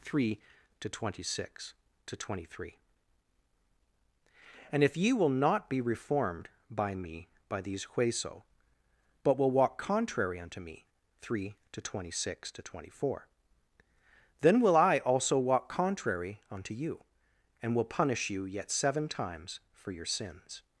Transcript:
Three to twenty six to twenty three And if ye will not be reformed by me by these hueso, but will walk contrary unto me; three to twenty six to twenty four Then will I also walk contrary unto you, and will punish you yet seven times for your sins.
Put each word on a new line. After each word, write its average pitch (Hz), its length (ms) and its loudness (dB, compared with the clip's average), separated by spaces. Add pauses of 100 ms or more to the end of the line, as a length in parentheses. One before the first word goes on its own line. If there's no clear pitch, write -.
Three 117 400 0 (380)
to - 100 -8
twenty - 580 -6
six - 280 -16 (320)
to - 80 -10
twenty 92 340 -8
three - 300 -12 (1900)
And 147 120 4
if 143 140 4
ye 208 160 2
will 190 160 4
not 143 400 2
be 131 100 0
reformed 113 720 -2 (200)
by 104 260 -2
me 82 320 -8 (200)
by 101 140 -4
these 98 240 -6 (100)
hueso, - 480 -2 (800)
but 135 140 4
will 135 140 4
walk 127 260 4
contrary 120 640 0
unto 87 200 -12
me; 82 280 -14 (340)
three 101 320 -4 (180)
to - 100 -12
twenty 92 460 -6
six - 260 -10
to - 100 -14
twenty - 400 -10
four 131 260 -4 (1120)
Then 185 180 8
will 202 160 6
I 160 240 6
also 127 380 2
walk 127 320 2
contrary 104 800 -2
unto 101 240 -8
you, 127 300 -6 (580)
and 117 140 0
will 117 100 4
punish 139 460 0
you 95 140 -4
yet 95 260 -8
seven 147 360 0
times 87 520 -8 (120)
for - 200 -12
your 82 160 -8
sins. - 560 -8 (180)